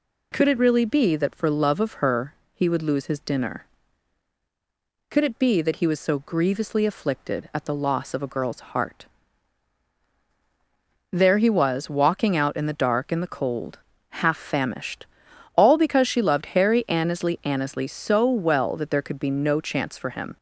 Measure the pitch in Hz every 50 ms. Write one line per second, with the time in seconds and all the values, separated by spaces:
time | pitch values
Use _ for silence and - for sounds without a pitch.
0 | _ _ _ _ _ _ - - 277 285 277 226 247 247 240 240 240 220 - 294
1 | 262 180 160 151 156 131 - _ - 156 151 151 151 143 147 175 220 220 - -
2 | - 135 123 117 127 147 _ _ _ _ _ _ 185 170 170 165 160 156 143 139
3 | - - 151 - _ - 143 135 123 104 - - - _ _ _ _ _ _ _
4 | _ _ _ _ _ _ _ _ _ _ _ _ _ _ _ _ _ _ _ _
5 | _ _ - 294 294 277 226 _ 262 254 220 170 156 160 151 - 170 160 156 147
6 | - - 151 139 143 - 170 165 170 190 196 202 220 - - 214 214 214 - -
7 | - 147 131 - _ - 98 87 - - - 151 _ - 147 143 143 139 135 127
8 | 135 - - 135 147 131 - 135 131 123 - - - - - 123 113 - - _
9 | - _ _ _ _ _ _ _ _ _ _ _ _ _ _ _ _ _ _ _
10 | _ _ _ _ _ _ _ _ _ _ _ _ _ _ _ _ _ _ _ _
11 | _ _ - 175 190 185 196 208 220 233 214 180 143 135 127 131 - - 147 139
12 | 139 156 185 - - 208 185 156 147 147 - 156 151 151 147 - 139 127 120 123
13 | 131 - 160 165 180 - - - 143 127 120 113 - - - _ _ _ _ _
14 | _ _ - - - 160 156 - - - - 143 131 123 - - - - - _
15 | - _ _ _ _ - - - - - _ - 190 240 302 311 330 - - 269
16 | 254 - - 247 214 170 147 143 - - - 185 190 208 226 240 - - 170 165
17 | 160 170 175 - - 170 170 - - 147 139 135 135 135 - 131 135 127 - -
18 | - - 208 208 233 254 254 220 170 165 151 135 123 85 - 160 156 - 156 143
19 | - - 151 135 - 139 139 139 143 147 147 156 - - - 143 107 - - -
20 | - 127 - 123 - - - _